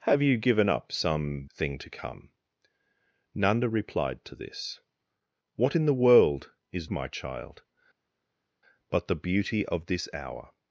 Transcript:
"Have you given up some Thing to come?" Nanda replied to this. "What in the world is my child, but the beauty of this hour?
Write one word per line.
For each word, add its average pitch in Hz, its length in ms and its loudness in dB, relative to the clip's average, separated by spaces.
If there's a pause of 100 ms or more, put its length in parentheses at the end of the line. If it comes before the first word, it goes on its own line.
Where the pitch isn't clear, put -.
"Have 143 180 2
you 139 120 4
given 110 320 4
up 78 240 0
some 73 600 -2
Thing 69 240 -4
to - 140 -14
come?" 50 400 -12 (1040)
Nanda 110 340 2
replied 80 560 -2
to - 100 -16
this. - 460 -14 (760)
"What 131 220 0
in 160 100 2
the 139 160 2
world 101 520 6 (180)
is 85 180 -6
my 67 200 -4
child, 64 540 -10 (1300)
but - 160 -2
the 82 160 -2
beauty 98 420 0
of 85 200 -4
this 90 280 -4
hour? 64 380 -10 (180)